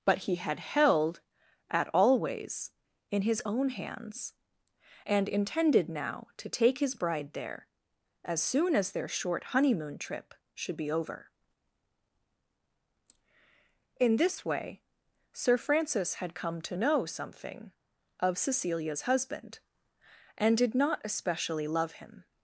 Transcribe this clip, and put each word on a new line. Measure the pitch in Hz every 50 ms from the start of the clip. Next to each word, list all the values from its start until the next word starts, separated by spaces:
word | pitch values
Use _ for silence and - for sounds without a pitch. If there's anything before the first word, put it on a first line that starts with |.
| _
But | - 180 190
he | - - 180
had | 175 175 165 156 165
held | - - - 294 302 269 180 156 156 160 170 - _ _ _ _ _ _ _ _ _ _
at | - 170 147 - -
always | 180 196 247 269 226 165 139 110 - - - - - - - _ _ _ _ _ _ _ _
in | 202 202 196
his | 226 226 208 -
own | 208 214 247 277 262
hands, | 240 202 165 - - - - 214 214 - - - _ _ _ _ _ _ _ _ _ _ _ - - - -
and | - 208 202 196 -
intended | - 208 202 208 - 320 330 320 277 208 170 -
now | 160 151 143 117 - - - _ _
to | - - -
take | - - 240 247 262 -
his | 285 254 -
bride | - - 170 165 151 147 147
there | - 143 123 98 - - - _ _ _ _ _ _ _ _ _ _ _ -
as | - 170 160
soon | - - - 269 349 370 320
as | 214 185 -
their | - 170 - 185
short | - - - 180 175 - -
honeymoon | - - 254 285 285 233 165 151 147 143 -
trip | - - - - - _ - _ _ _ _
should | - - - 165
be | 156 156 147
over. | 151 165 165 - 92 - - _ _ _ _ _ _ _ _ _ _ _ _ _ _ _ _ _ _ _ _ _ _ _ _ _ _ _ _ _ _ _ _ _ _ _ _ _ _ _ _ _ _ _ _ _ _ _ _ _ _ _ _ _ _ _
In | 254 233 220
this | 226 320 370 - - -
way | 170 147 143 - - 196 _ _ _ _ _ _ _ _ _ _ _
Sir | _ - - 262 240
Francis | 240 - - 285 311 320 - - 214 180 - -
had | - 185 175 -
come | - - 170 165 165
to | 160 - 180
know | 180 214 277 320 262 170
something | 165 - - 147 160 - - - - - - - 185 _ _ _ _ _ _ _ _ _ -
of | 185 185 180 -
Cecilia's | - 277 254 - - 180 165 165 156 156 151 147 -
husband, | 247 262 262 - _ - - - - - - _ _ _ _ _ _ _ _ _ - - - - - _
and | - 214 220 226
did | 220 247 220 226
not | 247 277 302 320 - -
especially | 202 - - - 185 165 - - - 165 156 151
love | 151 160 165 165 160 -
him. | - - - - - - _ _ _